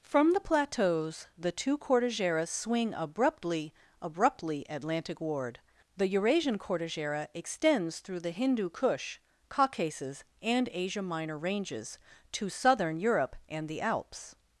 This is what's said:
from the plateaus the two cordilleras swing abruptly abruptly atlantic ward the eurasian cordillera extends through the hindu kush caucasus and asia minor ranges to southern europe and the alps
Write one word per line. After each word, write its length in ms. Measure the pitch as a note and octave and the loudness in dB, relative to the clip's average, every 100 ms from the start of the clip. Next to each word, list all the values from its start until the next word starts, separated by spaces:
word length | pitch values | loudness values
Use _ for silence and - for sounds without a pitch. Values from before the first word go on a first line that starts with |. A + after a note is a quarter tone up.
from 320 | - C#4+ D#4 | 4 6 6
the 60 | F#4+ | 6
plateaus 880 | - D#4 C#4+ - F#3+ E3 D#3+ - - - | 4 2 2 2 2 2 -2 -8 -16 -4
the 140 | F3 | -4
two 260 | - C4+ C#4+ | -2 -2 -2
cordilleras 720 | - B3 A#3+ A3+ F3+ D#3+ E3 | 2 2 2 0 2 2 0
swing 460 | - A3 A#3+ A3+ | -4 -2 0 0
abruptly 760 | - D#3 E3+ C4+ - E3+ E3 D3+ _ _ _ | -2 -6 2 2 2 -4 -2 -4 _ _ _
abruptly 640 | F3+ D#3+ B3 - D#3+ D3 - | -10 2 2 2 -4 -4 -4
atlantic 540 | D3+ D3+ D#3+ D#3 D#3+ | -6 -2 -2 -4 -6
ward 380 | D#3+ D3 B2 A#2 _ _ _ | -4 -2 -4 -8 _ _ _
the 120 | - F#3+ | -2 2
eurasian 500 | G3 G#3+ E4 C#4+ G3+ | 4 4 4 2 -2
cordillera 680 | - F3 E3 D#3+ D3 D3 D3+ | -2 -2 -2 -4 -4 -4 -6
extends 640 | E3+ - - D#4 C#4 E3 - | -10 -10 2 4 4 0 -6
through 220 | - F3+ | -8 -6
the 120 | E3+ | -4
hindu 380 | E3+ C4 A#3+ F3+ | 0 0 2 0
kush 480 | - B3 C#3+ - - _ _ _ | 0 0 0 -4 -12 _ _ _
caucasus 760 | - C4+ - E3 - C3+ C#3 - _ | 2 2 2 -4 -2 -8 -8 -16 _
and 280 | G#3+ B3 B3+ | -2 0 0
asia 320 | F3+ F#3 G#3 | -2 -4 -4
minor 340 | F#3 D#3+ D#3+ D3+ | -4 -4 -4 -4
ranges 640 | F3 G3+ F#3+ A#2+ A2+ - - - _ | -2 -2 -4 -8 -8 -14 -20 -20 _
to 180 | - G3 | -6 -6
southern 500 | - B3+ B3+ E3 D#3+ | 2 4 4 0 0
europe 360 | G#3+ G3+ C3 - _ | 2 2 0 -4 _
and 220 | D#3 D#3 | -8 -6
the 120 | D#3 | -4
alps 540 | A3+ D3+ - - - - _ _ | -2 -2 -4 -16 -18 -20 _ _